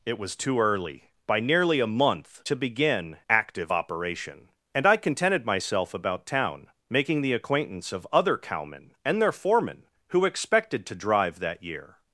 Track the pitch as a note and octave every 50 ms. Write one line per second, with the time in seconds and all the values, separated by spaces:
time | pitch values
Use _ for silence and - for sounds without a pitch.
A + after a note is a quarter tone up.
0 | _ A#2 A#2 G#2+ G2+ F#2 - - - C#3 C3 A#2+ A2 G#2+ G#2 G2 F2+ D#2+ C#2 C2
1 | _ _ _ _ _ - G#2+ G#2+ A2+ B2+ D#3+ F3 F3+ E3+ D#3+ C3+ A#2 G#2+ G#2+ A#2+
2 | C#3+ C3+ G2+ D#2+ - - - - _ - D3 B2+ C#3 B2+ A2+ A#2+ D3 D#3 B2+ G2
3 | E2+ D#2+ D#2+ - _ - A2 A2 G#2+ - _ F#2+ E2+ D#2+ F#2 E2+ E2 - F2 E2
4 | F2 F2 F2 - - D#2 C#2+ C#2+ - _ _ _ _ _ _ C#3 C#3 G3 A3 G#3+
5 | - E3+ C#3+ - E3+ F#3+ G3 E3 A#2 A2 G2 F#2+ - - G#2+ F#2+ F2+ - - F#2
6 | F2 G2 F#2 F#2 _ - C#3 C3+ B2+ F#2 C#2+ C#2+ - _ _ _ _ _ A2+ C#3
7 | C#3 - D#3+ D3 C#3 C3+ B2 A2+ - - C#3 C#3+ D3+ - F#2+ F2 - - G2 F#2
8 | E2 - - E3 F#3+ F#3+ C3 - - - F#2 D#2 D2+ D2 D2 C#2 C#2 - _ _
9 | _ C3+ F3+ A3 A3 F#3+ - - - F#3 A3 A#3 F#3 - - - - _ _ _
10 | _ _ - F3+ F#3 F#3 F#3 - - - G#3+ A3 G#3+ _ - A#2+ F#2+ - A2 F2
11 | F#2 G#2 G#2+ G2+ F#2+ F2 D#2+ F#2 F#2 E2 E2+ - F2 E2+ D#2+ C#2+ C#2 - - _
12 | _ _